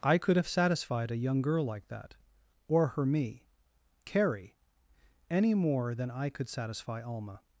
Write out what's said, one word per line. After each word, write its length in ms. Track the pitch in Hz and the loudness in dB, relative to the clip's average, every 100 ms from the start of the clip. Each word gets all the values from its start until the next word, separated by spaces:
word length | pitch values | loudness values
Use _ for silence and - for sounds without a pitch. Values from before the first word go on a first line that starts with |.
I 140 | 135 170 | 4 2
could 180 | - | 4
have 120 | 180 165 | 2 2
satisfied 640 | - 175 165 - 120 117 | 2 2 0 -2 -4 -2
a 60 | 117 | -2
young 240 | 127 135 | 0 0
girl 220 | 135 160 | 2 0
like 240 | 131 104 - | -2 -6 -10
that, 260 | 107 101 - _ _ _ _ - | -14 -14 -20 _ _ _ _ 0
or 200 | 160 151 | 2 4
her 160 | - | 2
me, 380 | 135 151 120 120 _ _ _ _ _ _ | 0 2 -2 -6 _ _ _ _ _ _
Carrie, 500 | - 196 196 104 92 _ _ _ _ _ _ _ _ | -2 2 2 0 -10 _ _ _ _ _ _ _ _
any 240 | 175 220 | 2 4
more 400 | 208 165 135 120 | 4 2 2 0
than 160 | 117 123 | -4 -6
I 200 | 123 143 | -4 -6
could 200 | - 135 | -4 -8
satisfy 540 | - 113 110 - 113 | -6 -6 -8 -8 -8
Alma. 380 | 120 117 104 98 _ _ | -6 -8 -8 -12 _ _